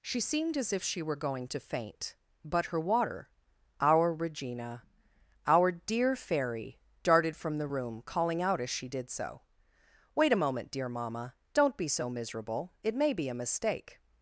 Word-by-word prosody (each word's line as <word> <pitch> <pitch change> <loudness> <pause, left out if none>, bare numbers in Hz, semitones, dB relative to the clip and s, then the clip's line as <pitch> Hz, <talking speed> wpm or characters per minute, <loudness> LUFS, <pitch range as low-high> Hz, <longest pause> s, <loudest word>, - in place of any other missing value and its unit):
She 250 - -2
seemed 310 +6 0
as 235 -6 0
if 190 - -1
she 175 - 0
were 155 -1 -2
going 135 -4 -4
to 145 - -3
faint. 115 -3 -6 0.3
But 170 +2 0
her 165 - -1
water, 215 +8 +1 0.5
our 160 +4 +6
Regina, 125 -7 -6 0.6
our 170 +5 +7
dear 225 +9 +1
fairy, 125 - -3 0.2
darted 165 -2 +6
from 160 -2 -4
the 150 -1 -2
room, 125 -5 -4
calling 170 +4 0
out 190 -1 +2
as 125 - -3
she 130 - -2
did 130 -1 -6
so - - -6 0.7
"Wait 310 -3 +5
a - - +8
moment, 135 - 0
dear 135 -2 -3
mamma. 120 +1 -6 0.2
Don't 285 -3 +5
be 175 -4 -3
so 125 -3 +1
miserable. 115 +5 -5
It 220 +1 +1
may 295 +2 +3
be 155 - -3
a 125 - -4
mistake." 120 -1 -2
155 Hz, 175 wpm, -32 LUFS, 125-185 Hz, 0.7 s, a